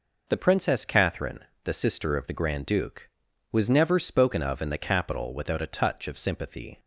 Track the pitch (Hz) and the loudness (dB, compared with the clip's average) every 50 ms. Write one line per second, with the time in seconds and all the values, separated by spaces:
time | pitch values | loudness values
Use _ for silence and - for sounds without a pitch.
0 | _ _ _ _ _ _ 233 196 - 185 190 190 - - 135 117 - - - 107 | _ _ _ _ _ _ -4 2 4 2 4 4 2 2 0 0 0 2 4 4
1 | 95 - - - 73 - - - - _ _ _ _ - 87 - - - - - | 4 4 0 -4 -8 -8 -8 -10 -16 _ _ _ _ -2 0 2 2 2 0 0
2 | - 80 73 71 69 - 76 - 82 78 76 71 69 - 104 95 62 - _ - | 0 0 0 -2 -2 -6 -4 -2 -2 -2 -2 -2 0 0 0 0 0 -2 _ -18
3 | - _ _ _ _ _ _ _ _ _ - 113 104 113 127 147 160 160 180 175 | -20 _ _ _ _ _ _ _ _ _ 0 0 2 4 4 4 4 4 2 0
4 | - - - - 127 127 - 87 71 67 69 - 78 76 73 - - - 101 92 | 0 2 4 4 2 4 2 -2 -2 -2 -2 -2 -2 -4 -4 -6 -2 -2 -2 -2
5 | 87 - - 60 58 60 65 69 76 - 80 78 80 - - - 123 104 - _ | 0 -2 -4 -4 -4 -6 -6 -6 -4 -4 -4 -4 -4 -6 -2 -2 -2 -2 -2 _
6 | - 78 71 - - 98 87 - 71 - - 60 58 - - _ _ | -10 -6 -2 -2 0 0 -2 -4 -6 -10 -10 -12 -12 -12 -16 _ _